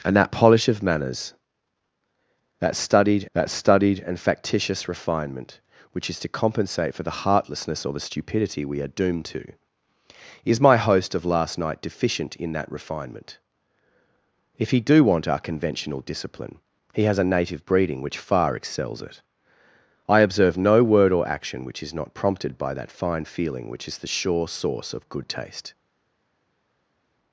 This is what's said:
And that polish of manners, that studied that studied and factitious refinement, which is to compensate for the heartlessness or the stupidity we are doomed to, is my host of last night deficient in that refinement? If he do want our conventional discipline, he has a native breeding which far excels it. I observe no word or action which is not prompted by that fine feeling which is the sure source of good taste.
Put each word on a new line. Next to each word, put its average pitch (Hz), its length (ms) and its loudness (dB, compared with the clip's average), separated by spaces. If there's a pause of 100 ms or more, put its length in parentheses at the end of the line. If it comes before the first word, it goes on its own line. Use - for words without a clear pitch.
And 95 120 2
that 101 160 4
polish 113 360 6
of 107 140 0
manners, 76 540 -4 (1200)
that 87 160 0
studied 101 580 2
that - 160 2
studied 98 540 4
and 87 160 -6
factitious - 680 -2
refinement, 76 720 -6 (320)
which - 180 -8
is 87 100 -10
to - 80 -8
compensate 98 680 -2
for - 80 -10
the 82 220 -8
heartlessness 82 640 -2
or 71 80 -4
the 71 60 -6
stupidity 78 680 -4
we 71 160 -6
are 71 60 -6
doomed 90 380 -2
to, - 260 -12 (920)
is 113 160 2
my 135 160 8
host 104 380 2
of 85 100 -2
last 82 340 0
night 80 220 -4
deficient - 560 -4
in 82 160 -6
that 78 180 -8
refinement? 69 680 -12 (1200)
If 113 120 -2
he 127 100 2
do 151 220 6
want 90 240 2
our 73 120 0
conventional 73 640 -6
discipline, - 560 -12 (340)
he 107 120 0
has 104 140 2
a 95 60 2
native 90 400 0
breeding 87 380 2
which 69 160 -8
far 82 360 0
excels 57 460 -8
it. - 220 -16 (880)
I 107 100 8
observe 95 380 4
no 104 260 6
word 101 260 6
or 87 160 2
action 67 380 -8
which - 180 -12
is 76 120 -12
not 78 200 -8
prompted 92 440 -4
by 69 160 -4
that 62 180 -12
fine 82 320 -4
feeling 67 460 -6
which - 180 -12
is 78 100 -12
the - 80 -14
sure 85 400 -2
source 69 460 -6
of - 160 -14
good - 180 -8
taste. - 460 -12 (1600)